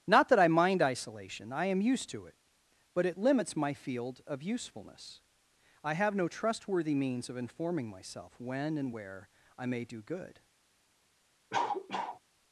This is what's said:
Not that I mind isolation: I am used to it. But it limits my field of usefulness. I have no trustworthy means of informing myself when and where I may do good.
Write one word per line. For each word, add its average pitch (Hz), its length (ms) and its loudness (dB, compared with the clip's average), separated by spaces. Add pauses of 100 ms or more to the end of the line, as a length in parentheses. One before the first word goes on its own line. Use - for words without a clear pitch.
Not 240 220 8
that 220 100 8
I 175 80 10
mind 170 340 6
isolation: 110 720 -2
I 156 120 -2
am 190 160 2
used 233 280 0
to 101 160 -10
it. 82 100 -20 (580)
But 180 120 0
it 180 120 -2
limits 226 380 2
my 143 180 0
field 127 540 -6
of 139 160 -6
usefulness. - 800 -10 (600)
I 151 120 -4
have 208 200 0
no 190 140 2
trustworthy 180 680 -2
means 131 360 -2
of 123 80 -8
informing 143 500 -4
myself 92 500 -14
when 139 400 -4
and 135 140 -2
where 98 380 -10 (280)
I 127 100 -8
may 120 180 -2
do 117 180 -12
good. - 380 -10 (2000)